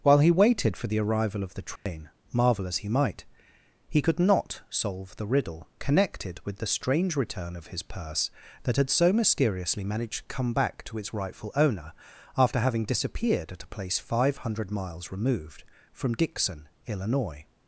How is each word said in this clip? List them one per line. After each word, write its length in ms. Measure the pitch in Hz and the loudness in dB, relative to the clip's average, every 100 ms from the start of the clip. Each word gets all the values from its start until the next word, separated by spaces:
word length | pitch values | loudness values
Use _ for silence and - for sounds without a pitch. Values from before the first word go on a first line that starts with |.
While 140 | 143 143 | 8 8
he 140 | 156 | 8
waited 440 | 165 220 233 113 | 6 6 6 0
for 140 | - 104 | 0 -2
the 120 | 107 | 0
arrival 420 | 107 110 110 98 | 2 2 0 -2
of 120 | 92 | -4
the 60 | - | -6
train, 480 | - - 98 80 80 _ _ | -10 -6 -6 -6 -12 _ _
marvel 340 | 117 123 110 | 2 4 4
as 120 | 92 - | -2 -4
he 120 | 101 | 0
might, 360 | 123 131 - - - _ _ _ _ _ | 2 0 -2 -16 -20 _ _ _ _ _
he 120 | 151 | 2
could 180 | 156 160 | 2 2
not 420 | 185 170 - - - | 4 4 2 -14 -10
solve 440 | - 104 95 95 | -6 -4 -6 -10
the 120 | - 104 | -8 0
riddle 400 | 135 127 80 - _ | 0 0 -10 -14 _
connected 600 | - 151 202 - 95 85 | 2 2 2 -4 -8 -6
with 140 | - 98 | -8 -6
the 140 | 107 | -4
strange 440 | - - 143 185 147 | -2 0 0 0 0
return 400 | 120 - 87 87 | -2 -4 -6 -8
of 100 | - | -10
his 160 | 87 | -12
purse 480 | - 95 80 - - - - - | -8 -8 -6 -4 -6 -8 -20 -6
that 140 | - 123 | -2 0
had 120 | 135 | 2
so 220 | - 175 | 4 4
mysteriously 720 | 214 214 - 123 92 90 - | 4 2 2 2 2 -4 -4
managed 460 | 98 110 117 - - | -2 -4 -4 -8 -8
to 60 | |
come 180 | - 123 | -2 0
back 320 | 120 117 - | 0 -2 -4
to 140 | - 110 | -10 -8
its 140 | 101 | -6
rightful 380 | 107 95 - 107 139 | -6 -6 -6 -4 2
owner 360 | 147 95 76 - - - - - | 2 2 -10 -16 -20 -20 -8 2
after 220 | 127 123 | 2 4
having 240 | 123 113 | 0 0
disappeared 640 | 107 - 117 - 240 123 80 | -2 -2 -2 -2 0 0 -2
at 120 | 90 | -12
a 100 | - | -12
place 260 | 107 95 - | -10 -6 -6
five 380 | - 117 135 139 | -2 2 2 0
hundred 340 | 117 104 90 | -6 -4 -4
miles 400 | 104 92 85 - | -4 -4 -8 -8
removed 540 | 95 120 113 76 - - - _ | -2 0 0 -4 -16 -20 -20 _
from 240 | - 123 | -6 -4
Dixon, 540 | 117 165 - - 78 76 _ - | 0 -2 -2 -4 -6 -14 _ -8
Illinois. 640 | 98 101 135 98 71 - _ | -4 0 0 -2 -8 -18 _